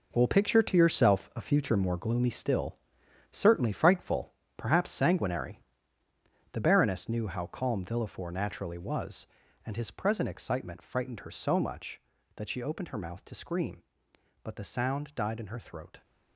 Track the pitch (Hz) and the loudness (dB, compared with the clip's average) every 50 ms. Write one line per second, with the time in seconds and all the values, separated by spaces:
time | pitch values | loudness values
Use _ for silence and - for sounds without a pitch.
0 | _ _ - 120 123 120 - 196 208 - - 226 220 - - 175 165 165 - - | _ _ 2 2 2 4 4 2 2 4 4 4 4 6 6 6 6 6 6 6
1 | 131 107 101 - - - - 123 - - 147 147 135 - 113 98 95 90 90 87 | 6 6 6 4 0 -10 -12 -12 -2 0 0 0 2 2 2 2 2 0 0 -2
2 | - 110 117 120 123 123 - - - - 135 90 67 - - _ _ _ _ _ | -2 -2 0 0 0 0 0 -2 -2 0 0 0 -2 -4 -8 _ _ _ _ _
3 | _ _ _ - _ _ - - - 208 226 - 120 110 95 - - 170 190 180 | _ _ _ -20 _ _ -6 4 6 6 6 6 2 0 0 4 6 6 6 4
4 | - - 82 64 - - _ _ _ _ _ - - 113 143 175 175 - - - | 0 -2 -2 -2 -2 -8 _ _ _ _ _ -8 0 2 2 2 2 0 -2 2
5 | 131 151 185 175 107 90 87 78 65 - 101 - _ _ _ _ _ _ _ _ | 2 2 4 2 2 0 0 -2 -4 -6 -10 -14 _ _ _ _ _ _ _ _
6 | _ _ _ _ _ _ _ _ _ _ - 113 107 160 196 196 143 107 95 92 | _ _ _ _ _ _ _ _ _ _ -6 0 2 4 6 6 6 4 2 -2
7 | - - 113 117 113 95 85 95 87 - - - 139 127 117 98 90 - 120 120 | -2 -4 -2 -2 -2 -4 -4 -6 -6 -8 -6 -4 -2 -2 -2 -2 -2 -2 -2 -2
8 | 113 104 - - 90 85 87 92 101 104 - - 98 85 85 87 85 107 151 131 | -2 -4 -6 -8 -8 -6 -2 -2 -4 -4 -4 -6 -8 -6 -6 -8 -6 -6 -6 -6
9 | 90 92 - - - _ _ _ _ _ _ _ _ 117 101 113 117 - - - | -4 -6 -8 -8 -10 _ _ _ _ _ _ _ _ -8 -6 -6 -6 -6 -10 -2
10 | - 196 220 208 147 101 85 - - - 120 131 92 98 87 - - - - 127 | -2 -2 0 0 -2 -4 -4 -6 -4 -4 -4 -4 -4 -8 -12 -14 -16 -6 -4 -4
11 | 127 131 120 104 - - - - - 147 160 190 143 78 - - - - - _ | -4 -4 -8 -10 -10 -10 -10 -6 -2 0 0 0 0 -2 -4 -8 -12 -14 -16 _
12 | _ _ _ _ _ _ _ - 107 - - 123 120 139 156 - 190 - - 113 | _ _ _ _ _ _ _ -10 -8 -8 -6 -6 -6 -6 -6 -6 -8 -8 -6 -6
13 | 87 82 87 90 _ - - - - - 170 190 160 95 87 - _ _ _ _ | -6 -6 -8 -12 _ -12 -12 -12 -6 -4 -2 -2 -2 -4 -6 -12 _ _ _ _
14 | _ _ _ _ _ _ _ _ _ 110 - - 101 - - 127 123 131 135 143 | _ _ _ _ _ _ _ _ _ -10 -8 -8 -8 -6 -2 -2 0 0 -2 -4
15 | 147 143 _ - 107 107 113 113 107 95 107 123 - - - 80 78 - - - | -6 -6 _ -2 -2 -2 -2 -6 -8 -10 -10 -12 -12 -10 -12 -12 -12 -12 -18 -20
16 | _ _ _ _ _ _ _ | _ _ _ _ _ _ _